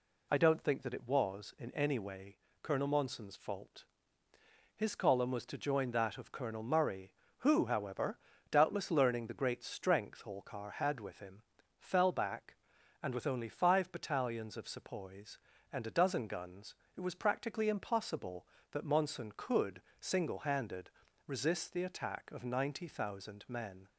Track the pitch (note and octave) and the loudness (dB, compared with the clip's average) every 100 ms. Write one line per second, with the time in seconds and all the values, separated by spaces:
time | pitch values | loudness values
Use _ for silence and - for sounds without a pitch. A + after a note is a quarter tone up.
0 | _ _ _ C#3+ D#3+ D#3+ - C3+ B2 B2 | _ _ _ 4 6 4 0 0 -2 -6
1 | A#2+ C3+ G2+ G2 G#2 - A#2+ - D3 B2+ | 0 2 2 -2 -12 -10 -8 -2 0 0
2 | G2 F#2+ G2 - _ _ - C3+ C#3+ D3 | -2 -8 -12 -18 _ _ -2 0 2 2
3 | C3+ - G2+ - - G2 - - - _ | 0 -6 -12 -10 -6 -6 -8 -20 -20 _
4 | _ _ _ _ _ _ _ _ G#3+ - | _ _ _ _ _ _ _ _ -4 4
5 | F3 B2 B2 B2+ - C#3 D3 C#3 C3 A#2 | 6 6 4 0 -4 -4 0 2 2 2
6 | A2+ A2+ A2+ - A#2+ A2 A2+ D#3 C3+ F#2+ | 0 -2 -10 -6 -4 -4 2 2 2 -2
7 | F#2+ _ _ _ C#4 C#4+ A2+ A2+ G2+ F#2+ | -10 _ _ _ 4 4 4 2 0 -2
8 | C3+ A#3 _ _ _ D3 D#3 - - D#3 | -2 -2 _ _ _ 6 6 4 2 4
9 | C3 A#2+ A2+ G2+ C3 B2 - - F#3 D#3 | 4 4 -4 -2 -2 -2 -8 -4 2 2
10 | G#2 - A2+ G2 - G#2 G2+ - C#3+ C3+ | 2 -12 -10 -10 -8 -8 -8 -2 -2 -2
11 | G2+ - G2 F#2+ _ _ _ _ - F#3 | -8 -10 -14 -14 _ _ _ _ 0 4
12 | F#3 C#3 G2+ - - - _ _ _ _ | 4 2 -2 -4 -12 -20 _ _ _ _
13 | C3 A#2+ D3 B2+ A#2 - F3+ F#3+ F#3 - | -4 -2 -2 -2 -4 2 4 4 2 -8
14 | - C#3+ B2 A#2 A2 A2+ - - - A#2 | -2 0 0 -2 -6 -8 -8 -12 -8 -8
15 | F#2+ G2 G#2 - _ _ _ C3 A2+ E3+ | -8 -12 -16 -18 _ _ _ -4 0 4
16 | F#3 F3+ G#2+ F#2+ F2+ F#2 - - _ - | 4 4 -2 -4 -6 -12 -16 -20 _ -6
17 | F3+ - G#3 G#3 A#3 A3 G#3+ G#3 - E3+ | -6 0 0 0 -4 -2 0 -2 0 -2
18 | - D3+ F#2+ F2+ _ - _ D3 D3+ D3 | 0 -4 -4 -8 _ -20 _ -6 2 2
19 | D3 - A2 - - A#3+ G2 F#2 _ _ | 2 -4 -8 -10 0 2 2 -4 _ _
20 | - F#3 D#3+ F#2+ D3 C#3 G#2+ F#2 F#2 _ | -2 0 0 -2 0 0 -2 -8 -10 _
21 | _ _ - B2+ C#3+ F3 - F3+ F3+ - | _ _ -8 -2 0 0 -4 -4 -6 -4
22 | A2+ G2 - C#3+ B2 B2+ C#3 D3 C3+ - | -6 -6 -8 -8 -2 0 0 -4 -10 -4
23 | G#2+ G2 G#2+ G2+ - A#2+ G#2+ F#2+ F#2+ | -4 -4 -10 -14 -8 -6 -6 -10 -20